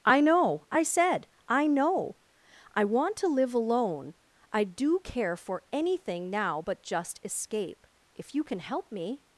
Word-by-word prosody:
"I 260 +3 +8
know," 310 - +5
I 315 +3 +4
said, 345 +2 +3 0.2
"I 285 +3 +4
know." 295 +5 +2 0.6
"I 210 - +4
want 270 - +1
to 390 - 0
live 265 -6 +2
alone.... 225 - 0 0.4
I 215 -1 +3
do 275 - 0
care 195 - -3
for 185 +1 -7
anything 270 - -2
now 205 -6 -1
but 185 +4 -5
just 170 0 -4
escape. 215 0 -5 0.3
If - - -15
you 300 +2 0
can 195 - -7
help 330 - -6
me...." 220 +8 -7
245 Hz, 160 wpm, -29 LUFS, 190-305 Hz, 0.6 s, I